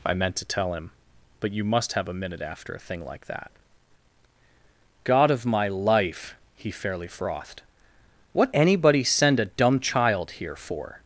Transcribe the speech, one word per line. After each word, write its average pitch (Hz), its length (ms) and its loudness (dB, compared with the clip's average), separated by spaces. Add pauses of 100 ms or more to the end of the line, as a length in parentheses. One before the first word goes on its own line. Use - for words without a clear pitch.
I 90 80 0
meant 92 240 -2
to - 80 -8
tell 92 280 -4
him; 82 160 -10 (500)
but 107 120 -4
you 104 120 -4
must 113 300 0
have 95 140 -2
a 90 60 -8
minute 90 280 -8
after 80 320 -10
a - 140 -16
thing 85 180 -8
like 67 220 -14
that. - 240 -12 (1500)
"God 135 260 6
of 123 160 0
my 107 220 2
life!" 98 680 0 (220)
he 107 140 -8
fairly 90 360 -6
frothed. - 540 -8 (720)
"What 262 200 2
anybody 151 500 4
send 139 360 2
a 104 60 0
dumb 127 340 2
child 113 540 0
here 78 220 -10
for?" - 500 -10